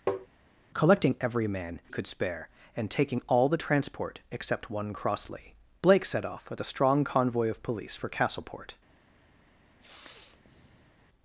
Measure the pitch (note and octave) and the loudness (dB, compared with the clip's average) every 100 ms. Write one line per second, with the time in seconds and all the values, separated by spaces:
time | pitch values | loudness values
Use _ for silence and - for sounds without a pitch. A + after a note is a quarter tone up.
0 | - F#2+ - _ _ _ _ - D#3 G3+ | -2 -4 -10 _ _ _ _ 2 6 6
1 | D3 - B2 A#2 G#2+ F#2+ E2+ E2+ _ - | 4 2 -2 0 -2 -2 -6 -10 _ -6
2 | G2+ - F#2+ E2 D2+ _ - - G#2+ - | -6 -2 -4 -4 -12 _ -12 -6 -2 0
3 | C#3 A#2+ - B2 C3+ D#3+ - C#3+ - - | 0 -2 2 4 4 2 2 0 0 -6
4 | F#2 - _ - - A#2+ - G#2 G#2 G2+ | -8 -8 _ -8 -4 -4 -4 -6 -6 -4
5 | A2 G2+ - G2 - - - _ F3 F#3+ | -2 -2 -4 -10 -16 -20 -20 _ 6 6
6 | - A2+ G2 - - A2+ - - C3+ C#3+ | 4 -2 -4 -10 -12 -8 -6 2 4 4
7 | C#3 C3+ B2 A#2 A2+ G#2+ - A2 - - | 4 2 2 2 0 -2 -6 -6 -6 -10
8 | G#2+ - A#2+ - E2 - - - _ _ | -8 -2 -2 -2 -8 -14 -14 -20 _ _
9 | _ _ _ _ _ _ _ _ - - | _ _ _ _ _ _ _ _ -20 -18
10 | - - - - - - - _ _ _ | -18 -18 -20 -20 -20 -20 -20 _ _ _
11 | _ _ | _ _